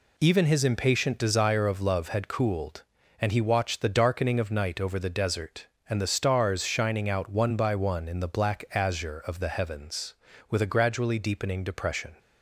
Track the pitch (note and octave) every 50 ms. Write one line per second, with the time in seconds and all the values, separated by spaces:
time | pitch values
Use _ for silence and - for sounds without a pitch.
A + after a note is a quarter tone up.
0 | _ _ _ _ D3 E3 F3+ G3+ F3 D3 D#3 C#3+ C3 C3 A#2 - - C3 B2+ -
1 | - C#3 B2 - A#2 A2 G#2 A2+ G#2+ G#2+ G#2+ G#2+ G#2+ G#2 G2 F#2+ G2 G2 F#2 F2
2 | F2 - - G#2 G2+ _ - - C3 A2 F#2 D#2+ D2 - - - - _ _ _
3 | _ _ _ _ - G#2 G2 A#2+ A2 G#2+ A2+ A#2 A#2 - - - - A2+ F#2+ A#2+
4 | A#2 B2 - - C3 B2 A#2+ A#2+ A2+ G2+ G#2+ G#2 G2+ F#2 F2 - F#2+ F#2+ F#2+ F#2+
5 | F2+ F#2 E2+ G#2 G2 F#2 E2+ E2+ D#2+ - _ - - _ _ _ _ - A2+ G#2
6 | G2 F#2 - - - C#3 C3 B2+ A2+ G2+ F#2+ F2+ - - - - A2+ A2+ A2 G#2+
7 | G#2 G#2 G2 F#2+ F2+ - G2 G#2 A#2 A#2 A2+ G#2+ A2 G#2+ G#2 G2 G2 G2 F2+ E2+
8 | E2 E2 F2 F2+ F2+ F2 - G#2 G#2 G#2 G2+ - - - - G#2 G2 F#2+ F2+ E2
9 | E2+ D#2 D2+ D#2 - - F2 F2+ F#2 D#2+ - - F#2 D#2+ D#2 D2 D2 D2+ - -
10 | - - - _ _ - - - - _ - G2+ G#2+ G2 - A2+ A2+ A#2+ A2+ -
11 | A#2+ A#2 A2+ A2 G2 G#2+ G2+ - - G2 F#2 F#2+ F#2 G2 F#2 - - E2+ E2 -
12 | - D#2+ E2 - _ _ _ _